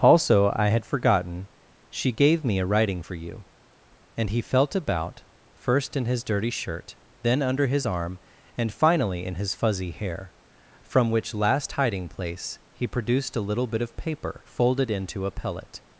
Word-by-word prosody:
Also, 100 -11 +7
I 105 0 +3
had 115 +1 +2
forgotten, 95 -8 +1 0.4
she 130 - -1
gave 150 +7 +4
me 110 -7 +1
a 95 - +1
writing 100 -3 +2
for 85 +3 -9
you," 85 0 -10 0.7
and 115 -3 0
he 120 +4 0
felt 135 +4 +2
about, 90 - -2 0.3
first 135 +3 0
in 130 - 0
his 120 0 -1
dirty 110 0 -1
shirt, - - -6 0.3
then 125 +4 +3
under 135 +2 +2
his 140 +2 +1
arm, 90 0 -3 0.4
and 115 -3 -1
finally 125 - +3
in 90 -1 -5
his 100 +1 -2
fuzzy 95 -6 0
hair, 95 -1 -7 0.5
from 120 -3 +3
which 115 -1 0
last 115 +7 +1
hiding 100 - 0
place 85 -1 -6
he 125 - -2
produced 125 +2 -1
a 105 -2 -2
little 120 +4 0
bit 110 +1 -2
of 120 -1 -4
paper 155 -2 -6
folded 125 0 +1
into 95 -1 -3
a 100 - -2
pellet. - - -8
110 Hz, 175 wpm, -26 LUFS, 95-130 Hz, 0.7 s, Also